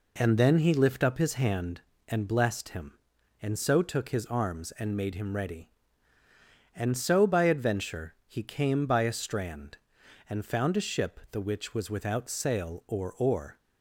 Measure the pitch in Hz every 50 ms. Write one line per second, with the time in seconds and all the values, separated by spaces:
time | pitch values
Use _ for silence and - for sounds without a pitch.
0 | _ _ _ - 120 117 110 110 123 131 156 165 156 170 160 135 135 131 131 -
1 | 143 127 127 - 165 - - 127 131 110 98 92 87 87 87 - _ _ _ _
2 | _ - 117 110 104 95 113 120 120 120 - - - - - 92 76 73 - _
3 | _ _ _ _ _ _ _ _ - 107 107 - - - 139 135 127 - - 143
4 | 123 - - 120 104 - 120 120 110 95 85 80 82 - - - 113 107 104 101
5 | 98 98 92 95 107 98 98 101 98 90 82 80 - _ _ _ _ _ _ _
6 | _ _ _ _ _ _ _ _ _ _ _ _ _ _ _ - 120 127 123 123
7 | - - 175 185 208 196 180 175 175 170 160 143 123 117 104 98 - - - 82
8 | 80 82 _ _ _ _ - 120 107 - - - 143 139 135 143 143 131 123 117
9 | 113 117 113 - - - - 104 92 87 78 71 71 71 - _ _ _ _ _
10 | _ - - - - - 104 104 104 - - 113 123 156 185 208 - - - -
11 | 104 87 _ - - _ - 110 98 101 104 - - - - 117 98 - 107 98
12 | - 104 107 127 127 - - - - 147 123 101 87 82 85 - _ - 113 98
13 | 92 92 - - 120 135 120 82 71 71 - _ _ _ _ _